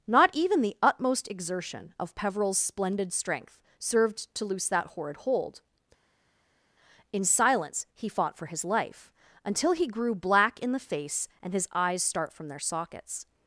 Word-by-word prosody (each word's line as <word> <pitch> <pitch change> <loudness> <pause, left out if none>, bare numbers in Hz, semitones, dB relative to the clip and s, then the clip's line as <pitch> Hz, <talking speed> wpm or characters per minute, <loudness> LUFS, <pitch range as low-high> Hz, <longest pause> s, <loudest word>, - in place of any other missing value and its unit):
Not 280 +11 +8
even 360 +3 +3
the 205 -3 -1
utmost 255 -1 +3
exertion 180 -2 -7
of 175 -2 -7
Peveril's 205 -1 0
splendid 195 -1 0
strength - - -3 0.2
served 225 -2 +1
to 220 - -3
loose 190 -3 -1
that 175 -3 +1
horrid 150 -4 -9
hold. 260 - -2 1.5
In 200 -3 -2
silence 235 +6 +4
he 220 - -7
fought 185 -2 -2
for 165 - -10
his 165 +1 -4
life, 220 +5 -2 0.3
until 275 - +2
he 355 0 0
grew 230 +1 -2
black 200 +4 +4
in 245 +1 -2
the 265 - -1
face 145 - -3
and 180 +1 -9
his 190 -2 +1
eyes 180 0 +1
start 160 -6 0
from 155 -2 -13
their 140 0 -11
sockets. 165 +2 -5
200 Hz, 160 wpm, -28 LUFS, 180-225 Hz, 1.5 s, Not